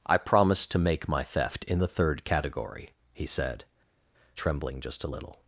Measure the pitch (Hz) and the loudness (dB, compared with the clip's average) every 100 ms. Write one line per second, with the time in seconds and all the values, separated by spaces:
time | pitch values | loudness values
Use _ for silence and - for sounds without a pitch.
0 | - 90 - 104 95 98 - 90 85 78 | 2 0 6 6 6 4 2 2 2 0
1 | - 71 65 - 62 - - 90 90 - | -2 -4 -2 -2 -2 -4 -4 0 0 2
2 | 82 73 - 78 71 60 55 - - _ | 0 0 -2 -2 -2 -6 -8 -10 -16 _
3 | _ - 71 - 64 57 - _ _ _ | _ -8 -4 -2 -2 -6 -14 _ _ _
4 | _ _ _ - 85 76 67 65 64 - | _ _ _ -4 -2 0 -4 -6 -8 -8
5 | 82 - - 50 | -6 -8 -12 -16